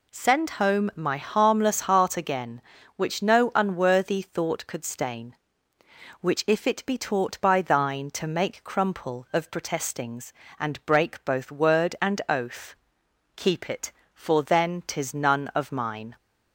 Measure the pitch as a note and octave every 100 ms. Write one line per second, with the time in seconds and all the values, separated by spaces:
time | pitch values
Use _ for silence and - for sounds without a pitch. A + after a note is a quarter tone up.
0 | _ - - C#4 D#4+ - G3 G3+ G#3 -
1 | D3+ C#3 - G#3+ G#3+ A3 G#3+ - - F#3+
2 | F#3 - D#3+ C3+ A#2+ A#2+ _ - - -
3 | F#3 - G3+ A#3 A#3+ - G#3 F3 F#3 F#3+
4 | F#3+ G3 F#3 - E3 - - E3 - -
5 | C3 A#2 A#2 - _ _ _ _ _ -
6 | - - F3 F#3 - G#3+ C4+ - - B3+
7 | - G3 F#3 - G3 F#3 E3+ C#3+ C#3 C#3
8 | C#3+ - D#3+ D#3+ F#3+ - - - F#3+ F3
9 | C3 B2 B2 F3 - E3+ - E3 - -
10 | A#2 A#2+ - _ - - D3+ C#3+ - D3+
11 | E3 - - C3 C3 C#3+ D#3 D#3+ F3 -
12 | F#3+ G3+ - C#3+ A#2+ - - - _ _
13 | _ _ _ - G3+ E3+ - A2+ - _
14 | _ _ - D#3 C#3+ E3+ E3+ F3 - -
15 | C3+ D3 C#3+ C#3 C#3 C#3+ C#3+ C3+ A#2 G#2+
16 | A2 A#2 _ _ _